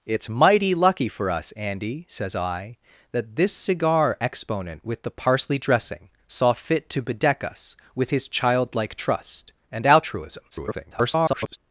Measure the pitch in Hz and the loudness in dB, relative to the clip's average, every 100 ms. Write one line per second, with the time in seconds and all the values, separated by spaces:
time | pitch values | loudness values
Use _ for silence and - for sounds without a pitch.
0 | - 110 - 113 165 208 190 175 180 185 | -2 -4 -2 4 6 6 2 4 2 2
1 | 113 - 95 82 - 107 104 98 104 143 | -4 -2 -2 -2 -6 -8 -6 -4 -6 -8
2 | 175 - 98 98 90 87 101 120 _ _ | -10 -6 -4 -2 -2 -4 -10 -16 _ _
3 | _ 120 113 113 190 - - 180 160 160 | _ -6 -4 0 0 2 0 0 2 4
4 | 143 - 120 - - 104 87 80 113 117 | 2 0 -4 -4 -6 -6 -6 -8 -8 -6
5 | 117 - - 131 - 139 - 120 - - | -8 0 2 2 2 -2 2 2 2 -6
6 | - _ _ - 123 120 - 160 _ 143 | -14 _ _ 2 2 2 0 -2 _ -4
7 | 120 107 151 139 95 - - - _ - | -4 0 0 0 -6 -8 -10 -10 _ -4
8 | 127 139 - - 123 123 127 117 110 - | 0 0 -2 0 2 2 0 -2 -4 -4
9 | - 110 - - - _ _ 113 127 156 | -2 -2 -4 -8 -12 _ _ -2 6 6
10 | - 92 69 - _ - 69 - - - | 4 -8 -8 -14 _ -8 -6 -8 -10 -2
11 | 120 160 160 - - - _ | 0 2 0 0 -4 -8 _